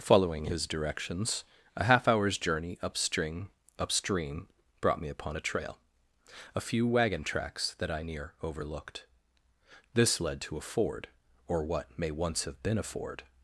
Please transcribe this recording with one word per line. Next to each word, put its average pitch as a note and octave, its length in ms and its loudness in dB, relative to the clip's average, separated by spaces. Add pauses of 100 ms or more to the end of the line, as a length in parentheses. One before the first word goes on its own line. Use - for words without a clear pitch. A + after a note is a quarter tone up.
Following E2+ 440 6
his E2+ 200 -2
directions, E2 760 -4 (340)
a - 60 0
half A#2+ 240 6
hour's G2+ 320 4
journey E2 420 -2
upstream F2+ 680 -2 (280)
upstream E2 680 -2 (340)
brought F2 180 2
me D2+ 100 -6
upon D2+ 280 -6
a D#2+ 80 -6
trail; - 340 -4 (760)
a - 60 0
few A#2+ 260 0
wagon A#2 340 2
tracks - 580 -4
that E2 120 -2
I D#2 100 -4
near D#2 440 -8
overlooked. D2+ 640 -8 (880)
This A#2 260 6
led C#2+ 220 -2
to - 160 -6
a D2 40 -6
ford, - 460 -2 (400)
or E2 160 0
what D#2+ 340 -4
may E2 140 0
once D#2+ 320 -2
have - 180 -8
been A2 160 2
a - 60 0
ford. - 400 -8 (220)